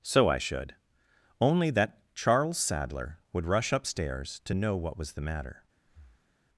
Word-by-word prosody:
So - - +6
I - - +3
should, - - -4 0.7
only 160 +7 +5
that 105 -2 +2 0.2
Charles 145 +9 +3
Sadler 75 - -2
would 90 -2 -2
rush 105 +7 +2
upstairs 70 - -3
to 100 - -2
know 100 +1 0
what 85 -2 -5
was 75 -2 -8
the - - -9
matter. 75 -4 -7
90 Hz, 145 wpm, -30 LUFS, 75-115 Hz, 0.7 s, So